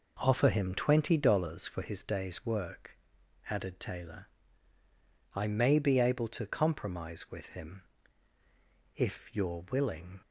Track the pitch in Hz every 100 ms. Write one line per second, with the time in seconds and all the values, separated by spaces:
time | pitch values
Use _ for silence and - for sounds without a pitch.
0 | _ - 135 127 131 101 95 92 - 151
1 | - 160 139 101 85 85 - - - 101
2 | - 101 95 90 117 110 87 98 - -
3 | _ _ _ _ - 104 92 90 - 90
4 | 85 85 98 _ _ _ _ _ _ _
5 | _ _ _ - 107 104 123 151 143 127
6 | 123 123 117 - 107 - 160 151 104 90
7 | 82 85 - 85 - 85 80 95 _ _
8 | _ _ _ _ _ _ _ _ _ -
9 | 117 - - 107 92 85 87 131 135 80
10 | 87 95 _